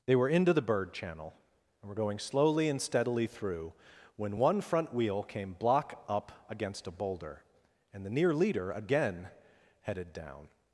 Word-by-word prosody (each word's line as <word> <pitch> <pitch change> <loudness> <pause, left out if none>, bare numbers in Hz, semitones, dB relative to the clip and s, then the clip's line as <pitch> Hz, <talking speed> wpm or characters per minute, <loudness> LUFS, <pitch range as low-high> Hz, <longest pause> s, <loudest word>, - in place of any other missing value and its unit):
They 130 - +6
were 130 +1 +5
into 175 +2 +6
the 150 - +4
bird 95 -8 -1
channel, 80 -1 -9 0.5
and 100 - -16
were 100 - -11
going 105 -1 -2
slowly 155 +6 +3
and 135 -3 -1
steadily 120 -1 +1
through, 95 -8 -7 0.4
when 105 0 -5
one 175 - +5
front 165 -7 -1
wheel 105 -4 0
came 100 -3 -8
block 85 - +1
up 105 0 -3 0.2
against 110 -3 -6
a - - -9
boulder, 90 -3 -7 0.5
and 100 -1 -12
the 95 - -8
near 160 +7 +4
leader 155 - +1
again 105 - 0 0.5
headed 90 -5 -7
down. 75 -2 -14
105 Hz, 170 wpm, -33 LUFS, 95-135 Hz, 0.5 s, They